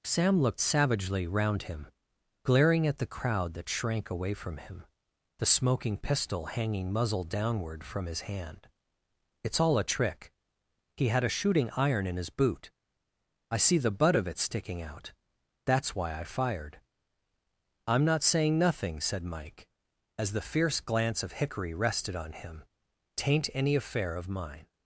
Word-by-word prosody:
Sam 185 +1 +3
looked 125 -4 +1
savagely 100 - +2
round 105 +2 0
him, 75 -5 -11 0.5
glaring 155 +5 +5
at 145 -1 -1
the - - -2
crowd 95 -9 -3
that 85 +1 -10
shrank 115 -3 -2
away 90 +2 -3
from 90 -5 -9
him, - - -15 0.5
the - - -3
smoking 125 -4 +4
pistol 145 +6 -2
hanging 105 -6 -3
muzzle 110 -3 0
downward 90 -4 -4
from 90 +7 -6
his 85 -1 -4
hand. 90 -6 -9 0.8
"It's - - 0
all 160 -3 +4
a - - +2
trick. - - -2 0.6
He 130 - +2
had 125 +3 +2
a 120 - +2
shooting 165 - +2
iron 130 -8 +1
in 90 0 -4
his 90 - -6
boot. 135 -4 0 0.8
I 115 - 0
see 175 +8 +7
the 120 -8 +1
butt 100 - +4
of - - +2
it - - -7
sticking 90 -2 -3
out. 80 -3 -12 0.5
That's 130 +1 +2
why 85 -4 -4
I - - -6
fired." 95 - -4 1.0
"I'm 125 +5 +3
not 160 -1 +3
saying 155 -1 +5
nothing," 160 - +1
said 95 +3 -1
Mike, 80 -3 -11 0.5
as 110 -2 -2
the 110 -1 -5
fierce 160 -1 +2
glance 115 0 0
of - - -8
Hickory 95 - -4
rested 110 -2 -1
on 80 -2 -8
him, 80 -2 -14 0.5
"'tain't 145 +1 +2
any 140 +2 +2
affair 110 -10 -2
of 90 0 -8
mine." 85 -6 -8
110 Hz, 160 wpm, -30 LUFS, 90-135 Hz, 1.0 s, see